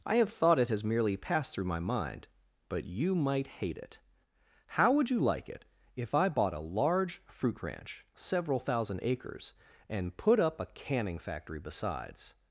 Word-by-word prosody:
I 220 - +1
have 230 -2 +4
thought 165 -5 +6
it 125 -1 +3
has 110 -2 0
merely 110 -2 +2
passed 130 +8 -1
through 95 - -3
my 85 -2 -1
mind 85 - -3 0.4
but - - -3
you 145 - 0
might 140 -5 0
hate - - -3
it - - -14 0.7
how 245 - +5
would 280 -2 +4
you 245 - +3
like - - +1
it - - -12 0.3
if 120 +2 -3
I 185 +6 +6
bought 100 - +2
a 75 +2 -7
large 175 - +1
fruit - - -2
ranch, - - -9
several 160 -9 -1
thousand 110 -6 -1
acres, 125 +2 -4 0.4
and 90 -4 -4
put 225 - +5
up 160 -3 +2
a - - -4
canning 105 -11 -3
factory 80 0 -8
besides? - - -7
130 Hz, 180 wpm, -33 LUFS, -, 0.7 s, thought